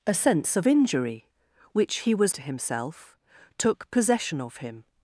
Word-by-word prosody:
A 210 - +2
sense 165 +3 +3
of 195 - 0
injury, 140 - +2 0.4
which 210 -1 +1
he 225 - +4
was 205 -3 +3
to 150 -5 -1
himself, 130 0 -7 0.4
took 225 -2 -1
possession 235 - +1
of 120 0 -13
him. 115 -2 -13
160 Hz, 155 wpm, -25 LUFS, -, 0.4 s, he